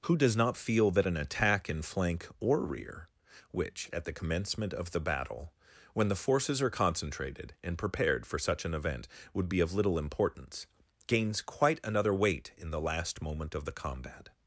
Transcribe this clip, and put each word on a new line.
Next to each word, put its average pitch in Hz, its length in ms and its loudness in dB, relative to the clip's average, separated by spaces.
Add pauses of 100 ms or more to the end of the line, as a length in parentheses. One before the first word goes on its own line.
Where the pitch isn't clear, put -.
Who 170 120 4
does 127 180 4
not 117 220 2
feel 110 340 4
that 90 140 4
an 90 100 2
attack 98 540 2
in 78 140 -4
flank 87 440 -2 (120)
or 123 220 2
rear, - 460 -6 (440)
which - 400 -4
at 85 140 -6
the 82 80 -6
commencement 92 580 -2
of 87 200 -6
the 85 80 -2
battle, 71 520 -4 (400)
when 107 160 2
the 98 80 2
forces 135 460 2
are 127 80 2
concentrated 78 840 -2 (100)
and 85 120 -4
prepared 82 480 0
for - 140 -6
such - 260 -2
an 82 100 -2
event 76 340 -4 (260)
would 95 140 0
be 92 100 2
of 85 160 4
little 98 240 2
importance, 76 720 -4 (400)
gains 110 340 2
quite - 400 2
another 104 320 2
weight 98 420 2
in 82 140 -10
the 80 100 -2
last 80 420 -2
moment 78 340 -4
of 73 80 -4
the 76 80 -6
combat. - 580 -10 (160)